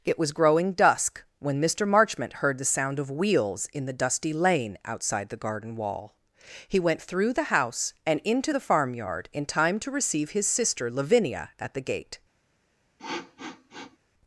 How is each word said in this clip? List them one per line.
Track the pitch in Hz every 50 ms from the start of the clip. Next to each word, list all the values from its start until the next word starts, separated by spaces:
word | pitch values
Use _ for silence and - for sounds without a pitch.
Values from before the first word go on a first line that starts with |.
| _
It | - -
was | - 165 143
growing | 151 - 160 151 156 165 175 196
dusk | 180 - 196 165 117 - - - _ - - _ _
when | _ - 143 139 139
Mister | 151 165 - - 214
Marchmont | 202 202 208 220 - - - 127 - - -
heard | - 143 135
the | 127 139 - -
sound | 143 135 135 139
of | 143 143 135
wheels | 139 147 190 214 196 143 107 101 92 95 - -
in | - 147 135
the | 135 131
dusty | 127 131 127 - - - 160 156
lane | 156 175 185 180 147 117 104 95 - -
outside | - 113 98 - - - 104 101 101
the | 120 107 -
garden | 110 107 107 107 113 113
wall. | 113 107 101 98 - 104 104 _ _ _ _ _ _ - - - - -
He | _ - 190
went | 170 170 160 -
through | - - 180 185 202 233 254
the | - 302 - 214
house, | 160 131 117 - - - - - _ _
and | 160 156 - -
into | 202 226 269 254 -
the | 294 262
farmyard, | - - 196 156 139 127 123 120 107 92 85 87 - - -
in | 147 143
time | - - 165 156 170 190 220
to | - 277
receive | 269 285 269 - - 151 147 -
his | - 208 202
sister | - - - 233 - - - 131 120
Lavinia | 120 135 139 147 220 240 202 135 101 87 73 - _ -
at | - - _
the | 135
gate. | 131 - 107 85 - _ - - _ _ _ _ _ _ _ _ _ _ _ _ _ _ _ _ - - - - - - _ - - - - _ _ _ - - - - _ _ _ _ _ _ _